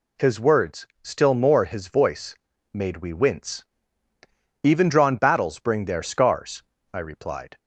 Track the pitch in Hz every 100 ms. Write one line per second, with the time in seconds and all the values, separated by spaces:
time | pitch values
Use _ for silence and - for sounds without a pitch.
0 | _ _ 135 107 123 147 85 - - _
1 | - - 143 123 127 143 95 110 90 131
2 | 120 73 - - _ _ _ 104 95 85
3 | 87 82 135 87 - - _ _ _ _
4 | _ _ _ _ _ _ 143 160 180 147
5 | 139 127 135 156 87 - 120 107 95 85
6 | - - 127 80 - - _ _ _ 95
7 | 80 73 85 69 65 -